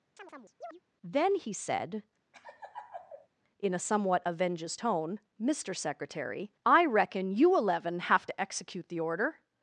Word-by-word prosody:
Then 295 - +2
he 255 - -7
said, 215 +3 -4 1.6
in 200 -2 -1
a 175 - -2
somewhat 195 -4 +1
avenges 175 -1 -2
tone: 200 -4 -2 0.2
"Mister 260 -5 -2
Secretary, 155 +5 -6 0.2
I 335 +2 +9
reckon 195 - +1
you 345 - +7
eleven 175 - 0
have 185 +1 +4
to - - -7
execute 190 -2 -6
the 170 -1 -6
order?' 165 - -2
190 Hz, 120 wpm, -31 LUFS, 175-220 Hz, 1.6 s, I